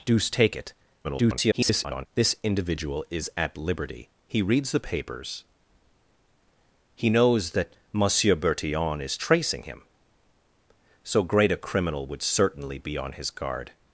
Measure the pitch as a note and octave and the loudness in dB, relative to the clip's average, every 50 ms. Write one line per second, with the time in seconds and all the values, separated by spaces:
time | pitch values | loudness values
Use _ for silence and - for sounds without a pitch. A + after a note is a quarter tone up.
0 | - - A#2 A2 - - - - A#2 G#2+ - B1+ - - - _ _ _ _ _ | 2 4 2 4 2 0 4 4 4 4 2 -4 -12 -14 -20 _ _ _ _ _
1 | _ D2+ C#2 C2 A#2+ A2+ - - - A2+ - - B2 - - - - C#2+ C2 C2 | _ -6 0 2 2 2 2 2 2 2 2 2 2 0 0 0 -2 -4 -8 -8
2 | C2+ _ _ A#2+ A2+ - - _ - G#2+ G2+ F#2+ F2+ F2+ E2 D#2 D#2+ C#2+ C#2 D2 | -10 _ _ 0 0 0 0 _ -2 -2 0 0 0 -2 -2 -2 -4 -4 -4 -6
3 | - _ E2+ D#2+ D2+ - _ E2+ D#2+ D2+ _ D2 D2+ E2+ F2+ D#2 D2+ C#2 B1 A#1+ | -6 _ -6 -6 -6 -6 _ -4 -4 -4 _ -4 -4 -4 -2 -4 -4 -8 -8 -14
4 | A#1+ _ _ _ _ _ - A2 G2 F2+ A#2 C#3+ C#3 - - C#3+ - - - D2+ | -14 _ _ _ _ _ -2 0 2 2 2 2 2 0 -2 -2 -2 -2 -6 -4
5 | C2+ - B1 B1+ - - - - - _ _ _ _ _ _ _ _ _ _ _ | -4 -6 -12 -12 -10 -12 -14 -14 -16 _ _ _ _ _ _ _ _ _ _ _
6 | _ _ _ _ _ _ _ _ _ _ _ _ _ _ _ _ _ _ _ - | _ _ _ _ _ _ _ _ _ _ _ _ _ _ _ _ _ _ _ 0
7 | - A2+ A2 A#2 A#2+ B2 A#2+ A2 F2+ F2 - F#2+ F2 - _ _ _ _ - G#2 | 2 4 6 6 6 6 4 2 0 -2 -2 -2 -4 -4 _ _ _ _ 0 0
8 | G2+ G2 - - - G#2 F2+ D#2 D2+ E2 D#2 - - D#2 D2 D#2 E2 D#2 D2+ D2 | 2 2 2 2 4 4 4 4 2 0 0 0 -2 -2 -2 0 0 -2 -2 -4
9 | C2+ C#2 - - - - D#3+ E3+ D#3 - - C#2 - C#2+ B1 - _ _ _ _ | -4 -6 -8 -8 0 2 2 2 2 -4 -6 -6 -10 -14 -16 -16 _ _ _ _
10 | _ _ _ _ _ _ _ _ _ _ _ _ _ _ _ _ _ _ _ _ | _ _ _ _ _ _ _ _ _ _ _ _ _ _ _ _ _ _ _ _
11 | _ - - A2+ F2+ E2 G#2 G#2 G#2 G2 F2+ - - - - G2 F2+ E2+ D2+ C#2+ | _ 0 2 2 2 4 4 4 4 4 2 -2 -4 -2 -2 0 0 0 -2 -4
12 | C#2 C2+ D2 D2 - - - - G2 F#2+ - C#2 C#2 C#2 C2+ C2+ _ D2 D2 C#2 | -6 -8 -8 -6 -4 -2 2 2 2 2 0 -6 -10 -8 -8 -8 _ -6 -6 -6
13 | C2+ C#2 - - C2+ - _ - D2 C2+ B1+ B1+ B1 - _ _ _ _ | -6 -8 -8 -8 -10 -10 _ -8 -6 -6 -6 -6 -8 -12 _ _ _ _